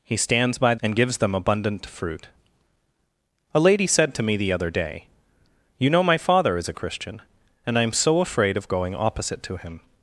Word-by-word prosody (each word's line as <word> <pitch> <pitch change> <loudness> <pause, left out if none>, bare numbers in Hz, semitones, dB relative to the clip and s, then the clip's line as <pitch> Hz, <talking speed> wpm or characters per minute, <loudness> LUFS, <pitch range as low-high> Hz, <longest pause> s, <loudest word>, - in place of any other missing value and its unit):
He 115 - -4
stands 125 +3 +2
by 120 -2 +3
and 110 -1 -2
gives 125 +1 +2
them 105 -4 -1
abundant 105 +1 -2
fruit. - - -10 1.2
A 150 - +3
lady 190 +2 +5
said 155 -5 +3
to 120 - -3
me 110 -1 0
the 100 -2 -1
other 90 -2 -3
day, - - -5 0.7
"You 130 - +3
know 175 +4 +4
my 165 -2 +4
father 180 - +2
is 85 - -6
a - - -8
Christian, - - -9 0.4
and 120 0 0
I - - +4
am 115 -1 -1
so 160 +8 +3
afraid 100 - 0
of 100 - -14
going 90 0 -3
opposite 110 +1 -4
to 95 - -8
him." 85 -2 -15
115 Hz, 200 wpm, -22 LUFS, 100-150 Hz, 1.2 s, lady